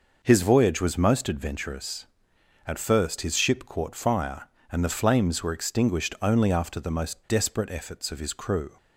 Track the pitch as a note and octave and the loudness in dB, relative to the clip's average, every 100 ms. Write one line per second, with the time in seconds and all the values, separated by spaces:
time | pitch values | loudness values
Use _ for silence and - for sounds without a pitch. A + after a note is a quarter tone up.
0 | _ _ - A2+ F2 C3 G#2+ E2 F2+ - | _ _ 4 4 6 6 6 2 -2 2
1 | F2+ C3 - C#2+ D2+ C#2 - C2+ - - | 4 4 -2 -6 -6 -8 -8 -10 -10 -12
2 | - _ _ _ _ _ - - - A2+ | -14 _ _ _ _ _ -10 -8 2 2
3 | E2+ - E2+ - - B2+ - - D#2 - | 2 -2 -4 0 0 0 -4 -6 -6 -2
4 | A#2+ A2 C#2 C2+ - _ _ E2+ F2 - | -2 0 -4 -8 -16 _ _ -2 -2 2
5 | A2 B2+ F#2 E2 E2+ E2 - A2+ A#2 F2 | 2 4 2 0 -4 -4 -4 0 0 0
6 | - - G2 A2+ G2+ F2 E2 - E2+ D#2+ | -4 -4 0 2 4 2 -2 -6 -4 -4
7 | E2+ - _ A2 - - G2 F2 - E2+ | -4 -8 _ -2 0 -4 -4 -8 -10 -10
8 | - D2 D2+ - - F#2 C#2+ - _ | -10 -8 -8 -8 -2 -2 -2 -14 _